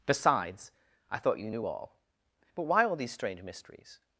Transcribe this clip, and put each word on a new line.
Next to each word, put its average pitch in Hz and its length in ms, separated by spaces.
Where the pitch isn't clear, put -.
Besides, 127 640
I - 80
thought - 220
you 107 120
knew 107 180
all." 76 340
"But 175 100
why 185 200
all 196 120
these 127 160
strange 95 300
mysteries?" - 580